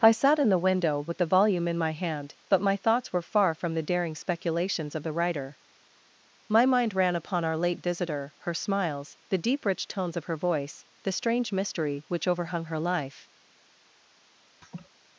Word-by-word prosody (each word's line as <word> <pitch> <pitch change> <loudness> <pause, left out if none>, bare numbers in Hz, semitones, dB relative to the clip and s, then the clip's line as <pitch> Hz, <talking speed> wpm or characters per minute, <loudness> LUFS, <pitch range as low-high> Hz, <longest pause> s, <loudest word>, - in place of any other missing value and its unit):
I 225 - +11
sat 280 +7 +4
in 275 -6 +4
the 185 -2 +3
window 180 -6 +2
with 165 +5 -6
the 175 - +3
volume 185 -1 +4
in 170 0 -1
my 160 -1 +1
hand, 155 -3 -4 0.2
but 195 - +5
my 195 +1 +2
thoughts 225 +5 +1
were 180 - +1
far 190 0 +3
from 165 +1 -4
the 160 - 0
daring 175 0 -1
speculations 170 -2 -2
of 155 - -4
the 160 - -3
writer. 155 -5 -2 0.9
My 225 +3 +6
mind 245 -5 +3
ran 185 -2 +3
upon 170 +1 -2
our 160 0 0
late 175 +1 0
visitor, 160 -5 -3
her 170 - -4
smiles, 165 -6 -2
the 190 - +1
deep 240 - -1
rich 195 -2 0
tones 180 -4 -4
of 170 - -3
her 165 -2 -4
voice, 155 -4 -2 0.2
the 195 - 0
strange 230 +3 0
mystery 155 -7 -2
which 175 +1 -2
overhung 175 -1 -1
her 160 -1 -4
life. 160 -5 -3
175 Hz, 180 wpm, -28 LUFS, 160-195 Hz, 0.9 s, I